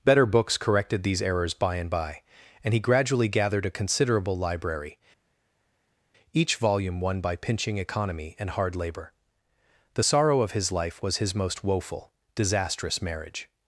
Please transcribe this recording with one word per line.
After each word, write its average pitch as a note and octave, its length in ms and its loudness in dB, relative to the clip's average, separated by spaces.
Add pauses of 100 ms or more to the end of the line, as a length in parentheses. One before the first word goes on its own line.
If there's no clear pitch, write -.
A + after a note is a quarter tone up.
Better C#3 220 8
books A2 320 2
corrected G2+ 460 0
these F#2+ 180 0
errors F2+ 320 0
by F2+ 220 -2
and F2 140 -4
by, D#2+ 340 -4 (400)
and G#2+ 100 0
he A#2 60 2
gradually B2 480 2
gathered G2+ 400 0
a F#2 40 -4
considerable G#2 640 0
library, E2+ 640 -4 (1300)
each D#3+ 260 2
volume G2+ 420 0
won F#2+ 200 -2
by F2 160 -2
pinching A2 420 -4
economy F2+ 600 -6
and F#2+ 140 -6
hard F#2 240 -2
labor. E2+ 360 -8 (840)
The A2+ 80 2
sorrow D3 400 4
of G#2+ 100 0
his F#2+ 220 -2
life E2+ 280 -4
was G2 160 -2
his G2 160 -2
most F#2+ 300 -4
woeful, - 480 -2 (240)
disastrous F#2+ 640 -2
marriage. D#2+ 480 -8 (180)